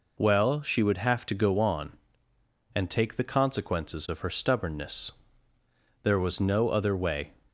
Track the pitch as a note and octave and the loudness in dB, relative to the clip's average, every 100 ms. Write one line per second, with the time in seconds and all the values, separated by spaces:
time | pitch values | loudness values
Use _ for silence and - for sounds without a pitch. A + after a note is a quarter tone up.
0 | _ - G#2 G2+ A2 D3 C#3+ - G2+ F#2 | _ 0 4 4 4 0 -2 2 2 2
1 | A#2 A#2+ - G2 G#2 F#2+ G#2+ D#2+ D2+ - | 0 0 -2 0 2 2 0 0 -6 -12
2 | _ _ _ _ _ _ _ G#2 F#2 - | _ _ _ _ _ _ _ -4 -2 0
3 | A2+ - B2+ C3+ C3+ A2+ - F2 D#2 D#2+ | 0 -2 -2 0 0 -2 -2 -4 -4 -8
4 | - D#2+ F#2 - - B2 E2+ D2+ C#2+ - | -6 -6 -4 -2 0 0 -2 -6 -6 -6
5 | - - _ _ _ _ _ _ _ _ | -8 -10 _ _ _ _ _ _ _ _
6 | G#2+ G2 F2+ - G2 G2+ A#2 G#2 G2+ F#2+ | 0 2 0 0 2 2 2 0 0 0
7 | F2+ D2 D2 - _ | -2 -2 -6 -14 _